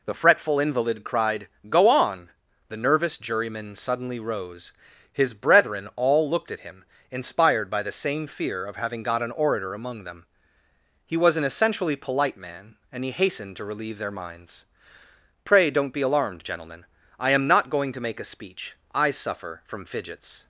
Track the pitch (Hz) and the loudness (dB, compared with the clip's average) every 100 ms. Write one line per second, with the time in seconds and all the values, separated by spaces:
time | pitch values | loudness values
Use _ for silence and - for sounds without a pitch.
0 | - 98 165 156 - 143 151 127 117 110 | -6 4 4 4 2 2 2 2 0 -2
1 | 104 120 110 107 101 _ 107 156 202 285 | -2 0 0 -2 -8 _ 0 6 6 6
2 | 120 92 87 _ _ _ _ 110 123 151 | 2 -2 -14 _ _ _ _ -4 2 2
3 | 165 - - 113 113 110 104 101 - 123 | 0 -6 -4 -4 -2 -6 -10 -10 -4 -4
4 | 123 120 110 107 90 87 - _ - - | -4 -6 -4 -4 -6 -10 -16 _ -20 -20
5 | _ - 131 107 143 196 123 104 101 - | _ 0 0 0 6 6 6 -6 -8 -2
6 | 127 147 151 165 - 101 87 92 _ _ | 4 4 4 -2 -4 -12 -12 -18 _ _
7 | _ 127 123 - 160 120 98 104 101 - | _ -8 -4 2 4 2 -2 -2 -4 -4
8 | 147 147 151 - 156 95 98 95 117 117 | -4 -4 -8 -6 -4 -4 -8 -6 -6 -4
9 | 113 117 117 120 151 113 95 104 123 117 | -2 -2 -2 0 0 0 -4 -8 -8 -10
10 | 90 85 _ _ _ _ _ _ _ _ | -12 -16 _ _ _ _ _ _ _ _
11 | _ 165 170 156 143 - 220 214 170 139 | _ 4 4 4 -2 2 2 2 -2 -2
12 | - 131 143 98 92 85 104 _ _ 123 | -2 0 0 -2 -14 -14 -18 _ _ -8
13 | 131 123 190 - 101 95 104 104 110 104 | -6 0 0 0 -12 -8 -8 -6 -8 -6
14 | 104 101 87 85 87 - _ _ _ - | -6 -6 -10 -12 -18 -20 _ _ _ -20
15 | - _ _ _ - 202 165 143 139 143 | -20 _ _ _ 4 6 6 2 0 -2
16 | 135 147 117 87 - 85 82 85 - _ | 2 2 0 -6 -8 -8 -8 -16 -20 _
17 | _ - 131 139 135 190 135 143 139 127 | _ -4 2 2 6 4 4 -2 -2 -4
18 | 120 110 101 - 95 90 - - _ 135 | -6 -6 -10 -10 -14 -14 -16 -16 _ 0
19 | 147 135 - 90 87 82 _ 104 87 117 | 0 0 -6 -6 -8 -12 _ -12 -6 -8
20 | 87 82 - - | -8 -14 -14 -16